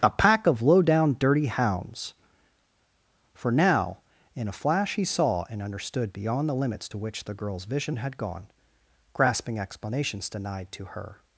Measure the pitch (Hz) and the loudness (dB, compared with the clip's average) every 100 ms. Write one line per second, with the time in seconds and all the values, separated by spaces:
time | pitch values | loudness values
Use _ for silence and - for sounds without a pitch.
0 | 107 - 196 220 185 117 120 185 165 160 | 4 6 4 6 4 4 6 6 6 4
1 | 156 131 135 147 143 - 117 92 - - | 4 4 4 4 0 0 0 0 -6 -12
2 | - _ _ _ _ _ _ _ _ _ | -14 _ _ _ _ _ _ _ _ _
3 | _ _ _ - 123 127 190 135 92 90 | _ _ _ -4 0 4 4 4 0 -8
4 | _ _ _ - 107 - 143 175 202 - | _ _ _ -8 -6 -2 0 0 0 -2
5 | 185 - 143 90 85 107 101 98 - 135 | -2 0 2 0 -4 -8 -6 -8 -6 -4
6 | 110 98 104 127 156 131 135 98 - 107 | -4 -4 -4 -2 -2 -2 -4 -6 -10 -8
7 | 107 - - 101 104 92 95 139 147 120 | -8 -8 -10 -8 -6 -6 -6 -6 -4 -6
8 | 135 131 104 87 92 _ _ _ _ _ | -6 -6 -8 -8 -14 _ _ _ _ _
9 | _ - 131 120 - 110 95 - 107 127 | _ 2 2 2 -6 -6 -6 -8 -6 -4
10 | 147 101 - 104 98 98 92 - 95 98 | -4 -6 -10 -8 -6 -8 -10 -14 -12 -12
11 | 95 101 _ | -12 -16 _